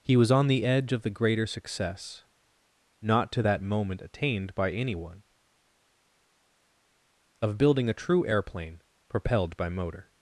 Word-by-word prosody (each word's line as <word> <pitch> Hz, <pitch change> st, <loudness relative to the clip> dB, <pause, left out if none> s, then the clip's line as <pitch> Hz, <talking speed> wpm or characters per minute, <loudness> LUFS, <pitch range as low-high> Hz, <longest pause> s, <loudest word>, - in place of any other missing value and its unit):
He 130 Hz, -2 st, +4 dB
was 120 Hz, 0 st, +6 dB
on 135 Hz, +2 st, +6 dB
the 130 Hz, -4 st, +3 dB
edge 130 Hz, 0 st, +2 dB
of 120 Hz, -4 st, -2 dB
the 110 Hz, -, -2 dB
greater 110 Hz, +1 st, +1 dB
success, 100 Hz, -, -7 dB, 0.8 s
not 110 Hz, +2 st, +2 dB
to 120 Hz, -, 0 dB
that 105 Hz, -3 st, +2 dB
moment 100 Hz, -1 st, -3 dB
attained 100 Hz, -9 st, -3 dB
by 95 Hz, -1 st, 0 dB
anyone, 100 Hz, -6 st, -6 dB, 2.2 s
of 105 Hz, -2 st, -2 dB
building 140 Hz, -4 st, +5 dB
a 110 Hz, -, +1 dB
true 175 Hz, +6 st, +1 dB
airplane 90 Hz, -6 st, -3 dB, 0.3 s
propelled 105 Hz, -10 st, -1 dB
by 90 Hz, -3 st, -3 dB
motor. 90 Hz, -1 st, -7 dB
110 Hz, 140 wpm, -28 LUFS, 95-125 Hz, 2.2 s, was